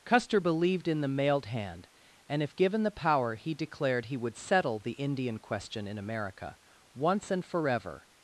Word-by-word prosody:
Custer 235 -2 +5
believed 175 -1 +2
in 155 -2 +2
the 140 -1 0
mailed 140 -2 +2
hand, 100 -6 -7 0.4
and 145 +2 -1
if 145 -1 -4
given 200 +4 +4
the 210 - +2
power 145 - +2
he 115 +9 -5
declared 135 -6 -1
he 140 - -5
would 120 -2 -5
settle 185 - +3
the 115 +2 -6
Indian 130 -5 -3
Question 110 0 -6
in 105 +2 -8
America 105 -1 -7 0.4
once 180 - +1
and 185 -2 0
forever. 120 - -2
140 Hz, 175 wpm, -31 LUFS, 115-170 Hz, 0.4 s, Custer